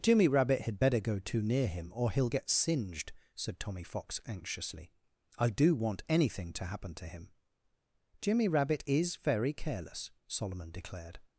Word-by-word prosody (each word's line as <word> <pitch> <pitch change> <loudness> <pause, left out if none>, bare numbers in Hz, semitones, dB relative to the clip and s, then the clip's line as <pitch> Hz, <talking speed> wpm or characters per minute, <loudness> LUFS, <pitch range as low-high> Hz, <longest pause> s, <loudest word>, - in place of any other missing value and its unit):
"Jimmy 225 -5 +7
Rabbit 135 -2 +4
had 110 -4 -5
better 130 -1 +4
go 105 -1 -2
too 110 +4 -2
near 125 +4 +2
him, 85 -1 -7
or 120 0 +1
he'll 130 -1 +2
get 135 - -2
singed," 105 - +2 0.2
said - - -5
Tommy 90 -4 -7
Fox, - - -6
anxiously. - - -7 0.5
"I 120 0 +3
do 155 - +5
want 110 -5 -3
anything 125 - +2
to 95 - -5
happen 95 -2 -8
to - - -11
him." 85 0 -14 0.9
"Jimmy 215 +1 +3
Rabbit 150 -2 +2
is 165 +5 +2
very 135 -1 +1
careless," - - -7
Solomon 90 -5 -5
declared. 85 -1 -12
120 Hz, 165 wpm, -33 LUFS, 95-145 Hz, 0.9 s, Jimmy